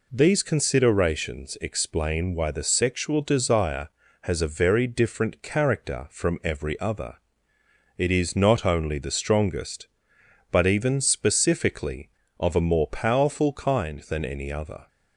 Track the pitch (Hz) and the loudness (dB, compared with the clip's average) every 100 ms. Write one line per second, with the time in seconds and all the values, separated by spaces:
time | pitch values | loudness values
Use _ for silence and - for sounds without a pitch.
0 | _ 117 160 196 - 151 - 135 123 101 | _ 2 4 4 0 -2 2 4 4 4
1 | 85 76 - 64 67 - 82 - - 82 | 2 0 -6 -10 -12 -10 -8 -6 -4 -2
2 | 78 80 92 85 78 76 71 - 123 - | -2 -2 -2 -2 -2 -4 -2 0 0 -2
3 | - 151 147 143 123 113 85 69 78 _ | -2 -2 0 -2 2 2 2 -4 -10 _
4 | _ _ - 82 78 76 87 110 123 117 | _ _ -4 -2 -2 2 4 4 0 0
5 | 113 - 110 - - 151 147 110 - 64 | 0 0 -4 -4 -6 0 0 0 -4 -8
6 | 69 - 87 85 82 76 76 73 104 107 | -10 -4 -2 0 -4 -4 -4 -4 -4 -4
7 | 60 - _ _ _ _ _ _ _ - | -10 -12 _ _ _ _ _ _ _ -2
8 | 92 92 87 95 101 117 95 85 78 73 | 2 2 2 4 4 4 2 0 0 -4
9 | 69 - - 107 104 76 - - - _ | -4 -6 2 2 2 -2 -10 -14 -18 _
10 | _ _ _ _ _ 92 90 101 127 139 | _ _ _ _ _ 2 4 2 0 0
11 | - - 107 - - 165 - - 73 65 | -2 0 0 2 0 2 -2 -2 -8 -8
12 | - _ _ _ 85 85 85 82 76 - | -14 _ _ _ 0 2 2 2 0 -2
13 | 113 127 143 - 147 - - 131 80 73 | 0 2 0 0 -2 0 -2 0 -2 -8
14 | - 80 67 69 69 73 73 50 - _ | -6 -4 -4 -6 -6 -8 -8 -14 -18 _
15 | _ | _